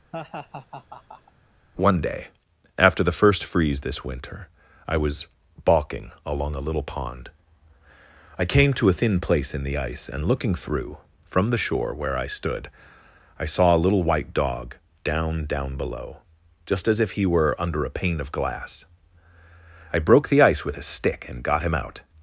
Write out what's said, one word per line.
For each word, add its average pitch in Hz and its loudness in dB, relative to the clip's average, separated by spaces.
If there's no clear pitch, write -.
One 95 4
day, - -6
after 92 6
the 85 2
first 101 4
freeze 76 0
this 67 -6
winter, - -12
I 82 0
was 76 -2
Balking 73 2
along 73 -4
a 69 -4
little 76 -2
pond. 64 -8
I 90 2
came 139 6
to 113 4
a 85 4
thin 107 2
place 78 0
in 69 -4
the 69 -4
ice, 62 -6
and 73 -4
looking 113 0
through, 69 -4
from 104 0
the 113 0
shore 58 -2
where 69 -4
I 65 -4
stood, 60 -6
I 78 -2
saw 87 4
a 82 4
little 92 2
white 78 0
dog 62 -4
down 80 -2
down 69 -4
below, 60 -8
just 98 0
as 113 4
if 107 0
he 101 0
were 82 2
under 80 -2
a - -10
pane 85 -2
of 71 -8
glass. 65 -6
"I 85 2
broke 107 6
the 143 6
ice 95 4
with 76 -4
a 71 -8
stick - -2
and 62 -10
got 76 0
him 80 0
out. - -6